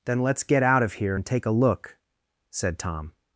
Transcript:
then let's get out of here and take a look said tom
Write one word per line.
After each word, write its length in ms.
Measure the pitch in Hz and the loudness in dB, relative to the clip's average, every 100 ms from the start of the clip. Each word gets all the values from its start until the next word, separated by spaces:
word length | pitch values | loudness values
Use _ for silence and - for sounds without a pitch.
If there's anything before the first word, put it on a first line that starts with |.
then 160 | - 123 | -2 0
let's 220 | 127 139 | 0 -2
get 200 | - 139 | 0 2
out 200 | 127 131 | 4 4
of 100 | 110 | 2
here 240 | - 101 | -2 -2
and 120 | 95 | -2
take 220 | - 123 113 | -2 -2 0
a 40 | |
look 480 | 110 127 95 - - _ _ _ _ _ | 2 2 2 -6 -20 _ _ _ _ _
said 280 | - 95 82 | -6 -6 -4
tom 340 | 92 80 78 _ _ | -6 -8 -10 _ _